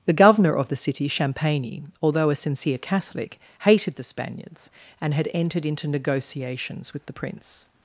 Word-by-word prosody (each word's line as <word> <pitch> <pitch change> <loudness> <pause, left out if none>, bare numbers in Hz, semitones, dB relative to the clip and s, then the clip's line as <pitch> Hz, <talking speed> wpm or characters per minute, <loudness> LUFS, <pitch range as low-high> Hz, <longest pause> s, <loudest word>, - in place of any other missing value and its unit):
The 170 - +4
governor 200 -1 +8
of 140 - -1
the 140 - -2
city, 140 +2 -2
Champagny, 145 0 -1 0.2
although 155 -1 +3
a - - +1
sincere 140 -2 -2
Catholic, 195 -2 -4 0.2
hated 205 -9 +5
the 130 - -9
Spaniards, - - -10 0.3
and 155 -2 -1
had 155 +1 0
entered 170 -1 -1
into 150 0 -3
negotiations 135 -2 -4
with - - -11
the - - -11
prince. - - -10
150 Hz, 160 wpm, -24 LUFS, 135-160 Hz, 0.3 s, governor